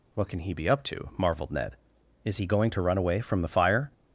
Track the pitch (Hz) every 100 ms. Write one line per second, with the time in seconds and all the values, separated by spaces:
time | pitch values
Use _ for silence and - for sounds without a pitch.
0 | _ - 98 90 92 80 82 143 - -
1 | 71 - 90 80 73 73 52 - _ _
2 | _ _ 110 101 92 104 113 101 90 95
3 | 90 92 - 98 85 - 90 110 143 _
4 | _